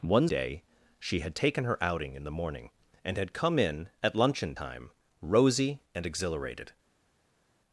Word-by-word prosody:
One -, -, +5 dB
day, -, -, -1 dB, 0.4 s
she -, -, -1 dB
had -, -, -7 dB
taken 140 Hz, -2 st, +2 dB
her 120 Hz, -, -1 dB
outing 80 Hz, -6 st, -1 dB
in 70 Hz, +1 st, -12 dB
the 75 Hz, -, -8 dB
morning, 80 Hz, -2 st, -6 dB, 0.3 s
and 95 Hz, +2 st, -3 dB
had 95 Hz, -2 st, -3 dB
come 165 Hz, -1 st, +2 dB
in 80 Hz, +3 st, 0 dB
at 110 Hz, 0 st, +2 dB
luncheon 120 Hz, -, +2 dB
time 65 Hz, -3 st, -10 dB, 0.3 s
rosy 135 Hz, +2 st, +5 dB
and 85 Hz, 0 st, -5 dB
exhilarated. 85 Hz, 0 st, -4 dB
90 Hz, 155 wpm, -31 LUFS, 75-125 Hz, 0.4 s, One